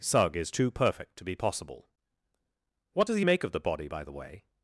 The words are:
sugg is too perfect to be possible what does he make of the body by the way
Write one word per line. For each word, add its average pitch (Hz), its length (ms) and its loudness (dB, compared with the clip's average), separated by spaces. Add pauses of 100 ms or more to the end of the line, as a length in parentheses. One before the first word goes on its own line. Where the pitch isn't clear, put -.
sugg 92 340 2
is 85 160 -4
too 127 200 2
perfect - 460 -2
to - 60 -18
be 90 120 -6
possible 87 520 -4 (1040)
what 208 140 4
does 214 120 0
he 196 80 2
make 180 200 4
of 95 80 -4
the - 80 -2
body 76 300 -2
by 76 160 -8
the 73 80 -12
way 71 320 -14 (200)